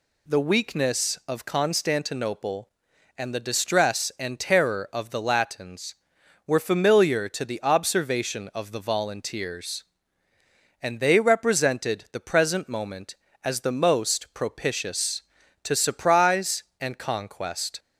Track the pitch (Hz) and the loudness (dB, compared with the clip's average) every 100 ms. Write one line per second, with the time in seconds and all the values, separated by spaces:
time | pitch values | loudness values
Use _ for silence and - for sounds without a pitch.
0 | _ _ 151 147 147 214 220 156 131 120 | _ _ -2 0 4 2 2 0 0 0
1 | - - - 123 - 143 151 170 - 147 | -4 -6 -8 -10 -4 0 0 0 0 -2
2 | - 131 113 104 104 98 - _ _ _ | -2 -4 -4 -4 -6 -6 -10 _ _ _
3 | _ - 127 120 120 117 - 180 147 - | _ -10 -6 -6 -4 -4 0 2 2 0
4 | - - 127 123 - 190 135 101 98 117 | -6 -6 -8 -8 2 4 4 -2 -6 -8
5 | 110 117 113 120 113 - 92 90 - - | -6 -4 0 2 0 -6 -16 -14 -16 -16
6 | _ _ _ _ - 156 - 180 190 214 | _ _ _ _ 0 0 2 2 6 6
7 | 180 117 101 - 123 120 135 165 170 185 | 6 2 -4 -8 -6 -4 2 2 2 -2
8 | 139 123 113 117 98 113 104 110 101 107 | 0 -2 -2 -6 -8 -10 -8 -8 -2 -2
9 | 107 101 - 110 95 87 - - _ _ | -2 -8 -8 -6 -6 -8 -10 -12 _ _
10 | _ _ _ _ _ _ _ _ 127 120 | _ _ _ _ _ _ _ _ -8 0
11 | 131 185 226 226 226 180 143 127 123 104 | 4 6 6 4 4 2 2 2 -2 -4
12 | - 113 - 165 160 180 147 113 104 95 | -6 -12 0 2 2 -2 -4 -6 -6 -10
13 | 95 - _ _ 131 127 131 127 175 135 | -14 -20 _ _ -6 -4 -2 2 4 4
14 | 110 - - - 117 - 147 - 101 87 | 0 -4 -6 -8 -8 -4 -4 -4 -6 -4
15 | - - _ _ _ _ - 143 - - | -4 -6 _ _ _ _ -4 0 0 0
16 | 170 170 180 185 190 - _ _ 131 123 | 4 6 6 2 -2 -6 _ _ -10 -8
17 | - 110 101 - 92 85 - - _ | -6 -6 -6 -10 -8 -6 -8 -10 _